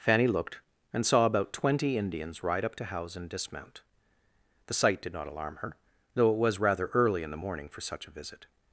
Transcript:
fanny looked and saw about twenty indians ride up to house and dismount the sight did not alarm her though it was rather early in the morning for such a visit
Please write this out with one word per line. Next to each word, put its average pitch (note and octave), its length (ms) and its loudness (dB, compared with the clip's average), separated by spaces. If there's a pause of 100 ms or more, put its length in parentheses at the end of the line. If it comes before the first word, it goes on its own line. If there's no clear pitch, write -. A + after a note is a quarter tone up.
fanny A2+ 240 4
looked F#2+ 360 -2 (300)
and A#2+ 140 -2
saw A#2 220 6
about G#2+ 260 0
twenty C#3 420 0
indians E2 460 -4
ride F#2 240 0
up A2 120 -6
to A#2 80 -8
house F2 300 -8
and F2 140 -10
dismount - 540 -10 (840)
the - 80 -6
sight G#2+ 260 4
did F2 160 -10
not D2+ 140 -6
alarm D2+ 300 -6
her - 180 -8 (400)
though A#2 160 6
it G#2+ 60 2
was A2 240 2
rather F#2+ 320 2
early A2 280 4
in D#2 100 -6
the D#2 60 -6
morning E2+ 300 -6
for - 140 -14
such - 260 -8
a - 40 -20
visit - 360 -14 (260)